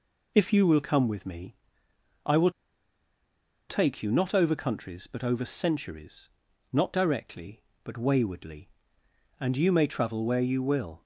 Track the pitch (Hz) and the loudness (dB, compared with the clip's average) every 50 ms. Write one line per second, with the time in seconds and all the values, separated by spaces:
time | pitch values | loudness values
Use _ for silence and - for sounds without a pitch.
0 | _ _ _ _ _ _ _ 214 185 - 208 202 196 175 156 147 143 - 151 139 | _ _ _ _ _ _ _ 4 4 6 4 4 6 6 6 4 4 2 2 2
1 | 131 113 107 95 - 95 85 85 90 104 - _ _ _ _ _ _ _ _ _ | 4 2 0 -4 -6 -8 -8 -8 -10 -12 -14 _ _ _ _ _ _ _ _ _
2 | _ _ _ _ _ - 147 160 170 180 175 _ _ _ _ _ _ _ _ _ | _ _ _ _ _ 0 2 4 4 2 0 _ _ _ _ _ _ _ _ _
3 | _ _ _ _ _ _ _ _ _ _ _ _ _ _ - - 185 143 - - | _ _ _ _ _ _ _ _ _ _ _ _ _ _ -2 0 0 0 0 -2
4 | - 104 110 151 190 180 - 196 175 151 156 151 - 135 110 - - - 87 92 | -2 0 2 0 0 2 2 2 2 2 0 -2 -2 -4 -4 -4 -6 -12 -12 -14
5 | - - - 123 - 123 123 113 123 - - - - 170 156 143 - - 80 78 | -14 -12 -10 -6 -2 -2 -2 -2 -2 -6 -6 -2 0 0 0 -2 -4 -10 -12 -12
6 | 76 - - - - _ _ _ _ _ _ _ _ _ - 135 180 - - 185 | -14 -18 -18 -20 -20 _ _ _ _ _ _ _ _ _ 0 0 0 0 0 -2
7 | 190 170 143 113 - - - - 85 95 107 _ _ _ _ _ _ 120 110 117 | 0 0 0 -2 -4 -10 -14 -14 -14 -14 -16 _ _ _ _ _ _ -12 -8 -2
8 | 117 135 139 131 113 98 90 82 - 82 78 76 - _ _ _ _ _ _ _ | 0 2 2 2 2 0 -4 -8 -10 -14 -14 -14 -16 _ _ _ _ _ _ _
9 | _ _ _ _ _ _ _ _ 139 127 131 127 165 190 180 165 156 143 - - | _ _ _ _ _ _ _ _ -4 -4 0 0 2 2 4 2 2 0 0 -2
10 | 123 110 117 110 113 117 123 123 127 127 131 131 127 135 143 139 104 85 80 - | -2 -2 -2 -4 -2 0 0 0 0 0 -2 -2 0 0 -2 -2 -2 -6 -12 -16
11 | _ | _